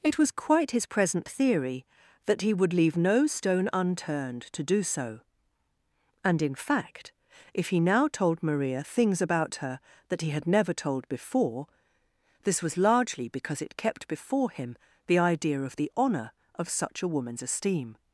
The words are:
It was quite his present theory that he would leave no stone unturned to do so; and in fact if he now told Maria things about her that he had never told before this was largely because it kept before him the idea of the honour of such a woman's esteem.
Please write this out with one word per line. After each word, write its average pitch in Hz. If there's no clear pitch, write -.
It 302
was 311
quite 311
his 240
present 190
theory 139
that -
he 214
would 180
leave 165
no 202
stone 190
unturned 147
to 151
do 196
so; 117
and 165
in 139
fact -
if -
he 175
now 214
told 165
Maria 143
things 208
about 170
her 131
that 175
he 160
had 147
never 185
told 135
before 139
this -
was 170
largely 208
because 135
it -
kept -
before 254
him 123
the 175
idea 165
of 135
the 147
honour 196
of 175
such -
a 185
woman's 123
esteem. 127